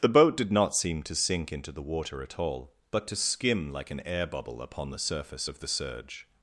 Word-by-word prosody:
The - - +7
boat 150 +6 +10
did 120 -6 0
not 105 -1 +5
seem 80 -4 +2
to 80 - -8
sink 80 0 +2
into 70 -3 -8
the 75 - -10
water 80 -2 -5
at - - -13
all, 65 -1 -4 0.2
but 105 0 -1
to 105 - -5
skim 105 - +2
like 70 0 -8
an 70 - -6
air 90 +4 -2
bubble 80 - -8
upon 75 -2 -8
the 70 - -9
surface - - -2
of - - -6
the - - -11
surge. - - -4
85 Hz, 235 wpm, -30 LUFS, 75-105 Hz, 0.2 s, boat